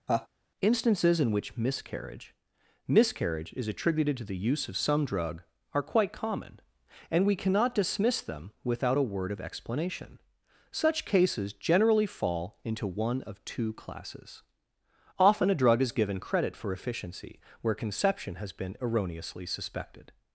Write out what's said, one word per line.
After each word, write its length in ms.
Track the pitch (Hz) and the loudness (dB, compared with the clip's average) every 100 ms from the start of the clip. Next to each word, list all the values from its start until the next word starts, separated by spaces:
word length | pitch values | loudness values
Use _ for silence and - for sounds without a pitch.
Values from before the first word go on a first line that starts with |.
| - 117 - _ _ _ | 0 0 0 _ _ _
Instances 600 | 202 240 240 208 170 170 | 2 4 4 4 4 4
in 120 | 123 | 4
which 240 | 104 - - | 2 -2 -2
miscarriage 760 | 117 - - - 60 62 - _ _ _ _ _ - | -2 -2 -6 -8 -8 -12 -16 _ _ _ _ _ 4
miscarriage 680 | 160 240 - 90 80 82 | 6 6 0 -2 -2 -4
is 120 | - 107 | -4 -4
attributed 500 | 101 165 156 147 127 | 0 0 2 0 -2
to 60 | |
the 120 | 104 95 | -4 -2
use 320 | 107 151 - | 0 0 -4
of 80 | 98 | -4
some 280 | - 151 | 0 0
drug 380 | 143 95 82 82 - _ _ | 0 0 -2 -6 -14 _ _
are 100 | 143 | -4
quite 300 | - 226 196 | 2 2 2
common, 480 | - 220 202 - - _ _ _ - - | -2 -4 -4 -6 -18 _ _ _ -20 -2
and 160 | 170 196 | 2 2
we 100 | 196 | 2
cannot 380 | 185 196 240 | 2 2 2
dismiss 460 | - 185 - 220 - | 0 -2 0 0 0
them 320 | - 78 92 _ | -6 -10 -10 _
without 360 | 123 117 127 139 | -4 0 2 2
a 60 | |
word 300 | 123 98 92 | 0 -2 -2
of 100 | 101 | -4
explanation. 760 | - - - 127 175 - 113 - _ _ _ _ _ | -8 -10 -6 -4 -4 -6 -12 -18 _ _ _ _ _
Such 340 | - 311 311 | 0 0 0
cases 480 | - 190 180 - 101 | 2 4 4 2 -6
generally 540 | - - 175 226 220 208 | -4 2 4 4 4 0
fall 520 | - 90 85 90 _ | -2 -2 -2 -6 _
into 220 | 113 110 101 | -6 -2 -2
one 360 | 90 110 127 | 0 0 -2
of 220 | 101 92 | -6 -12
two 280 | - - 113 | -10 -4 -4
classes. 680 | 107 - 85 - - - - _ _ _ _ _ _ _ - | -4 -12 -12 -12 -14 -18 -20 _ _ _ _ _ _ _ 4
Often 320 | 190 208 196 | 4 6 2
a 40 | |
drug 280 | 165 127 117 | 4 6 6
is 100 | 127 | 2
given 260 | - 101 95 | 2 0 0
credit 380 | - 185 120 - | 0 0 0 -4
for 160 | 104 | -6
efficiency 680 | 92 - 120 92 - - - - - | -4 -4 -6 -8 -10 -14 -16 -20 -4
where 140 | 117 | -2
conception 640 | 107 110 - 196 190 - - | -2 -4 0 0 0 -8 -8
has 160 | 85 | -10
been 240 | - 92 - | -6 -8 -4
erroneously 680 | 123 113 92 82 - 98 90 | 0 0 0 -4 -10 -10 -8
suspected. 680 | - - 90 - - - _ _ | -8 -8 -8 -10 -14 -20 _ _